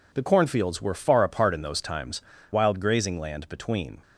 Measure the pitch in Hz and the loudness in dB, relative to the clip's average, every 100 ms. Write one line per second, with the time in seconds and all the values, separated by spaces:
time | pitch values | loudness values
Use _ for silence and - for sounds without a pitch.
0 | _ - 127 190 156 123 90 87 104 90 | _ -6 2 4 4 0 -2 -2 -6 -4
1 | - 127 95 - 107 82 78 76 - 78 | 4 4 4 2 2 2 -6 -6 -6 -8
2 | 62 - _ - _ 107 107 95 101 113 | -8 -12 _ -20 _ 2 2 2 0 0
3 | 98 87 78 76 - 73 - 107 69 50 | 0 -4 -6 -8 -10 -10 -4 -4 -4 -12
4 | _ | _